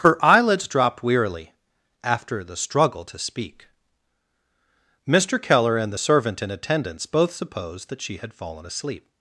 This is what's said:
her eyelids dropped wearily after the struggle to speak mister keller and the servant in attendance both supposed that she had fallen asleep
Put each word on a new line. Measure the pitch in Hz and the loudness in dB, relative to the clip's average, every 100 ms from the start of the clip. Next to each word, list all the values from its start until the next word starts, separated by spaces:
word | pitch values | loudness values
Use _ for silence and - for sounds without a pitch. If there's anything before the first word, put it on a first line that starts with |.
her | 175 156 | 6 4
eyelids | 151 208 240 190 - | 6 6 6 0 0
dropped | 139 127 - | 2 2 0
wearily | 123 123 104 85 80 _ _ _ _ _ | 0 2 0 -4 -12 _ _ _ _ _
after | 123 117 - 110 | -4 -4 -2 -10
the | 87 87 | -8 -10
struggle | - 139 151 87 | -2 2 2 0
to | 85 - | -14 -12
speak | - - 95 - - _ _ _ _ _ _ _ _ _ _ _ _ _ | -10 -8 -10 -14 -20 _ _ _ _ _ _ _ _ _ _ _ _ _
mister | - 175 190 254 | 2 2 2 -4
keller | - 135 117 | 4 4 4
and | 113 110 | 2 -2
the | 101 | -4
servant | - 151 113 92 | 2 2 2 -4
in | 101 | -6
attendance | 98 - 156 98 80 - | -8 -2 -2 -2 -10 -4
both | 156 170 | 0 0
supposed | - 180 - 87 87 - | -2 -10 -8 -10 -12 -12
that | 127 | -12
she | - 95 | -10 -10
had | 110 | -12
fallen | _ 87 80 85 | _ -12 -12 -12
asleep | - 147 95 _ _ | -8 -8 -10 _ _